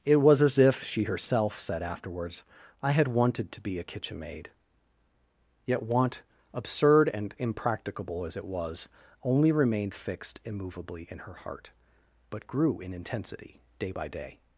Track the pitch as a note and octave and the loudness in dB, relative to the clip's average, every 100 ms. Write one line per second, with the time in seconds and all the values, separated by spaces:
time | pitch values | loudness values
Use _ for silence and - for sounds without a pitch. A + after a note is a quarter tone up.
0 | - D3 C#3+ C#3 D3 C3+ C3 C3 - - | 4 6 8 8 6 8 6 6 -6 -2
1 | G#2 F#2 - A#2+ G#2+ - - E2+ E2+ - | -2 2 2 4 0 -2 -6 -4 -4 -8
2 | - F2 E2+ - - - - _ C#3 D3 | -8 -8 -6 -6 -10 -20 -20 _ 0 2
3 | C3+ A#2+ B2 A#2+ G2+ - G#2 F2 - G2+ | 2 4 4 2 -6 -8 -6 -6 -8 -10
4 | - E2 D#2 D#2 - _ _ _ _ _ | -10 -10 -10 -12 -14 _ _ _ _ _
5 | _ _ _ _ _ _ - B2 A2 A#2+ | _ _ _ _ _ _ -4 -4 0 2
6 | B2+ - _ _ _ A#2+ - - D3 D3+ | 2 -2 _ _ _ -10 -6 2 6 6
7 | D3+ G#2 G#2 - A#2+ G#2+ A#2+ A2 - - | 6 0 -8 -4 -6 -2 -2 -2 -6 -8
8 | F#2 F2 E2+ G2 F#2+ F#2 E2 E2 - _ | -6 -6 -6 -8 -6 -6 -4 -6 -10 _
9 | - _ B2+ C3 D#3+ D#3 C3 G#2+ G2+ - | -20 _ 0 2 4 4 2 2 -4 -6
10 | - F2+ - - A#2 G2+ F#2 F2+ E2+ F2 | -10 -8 -8 -10 -10 -8 -8 -10 -12 -12
11 | E2+ F2+ - F2+ - - - _ _ _ | -12 -14 -14 -14 -12 -12 -16 _ _ _
12 | _ _ _ G#2+ - C3 D#3 G#2 F#2 F2+ | _ _ _ -14 -6 -2 0 -2 -8 -10
13 | F2+ A2+ - - - - _ _ F#2+ F2 | -8 -6 -6 -10 -18 -20 _ _ -10 -8
14 | D2+ D#2+ C2+ - _ | -10 -10 -12 -16 _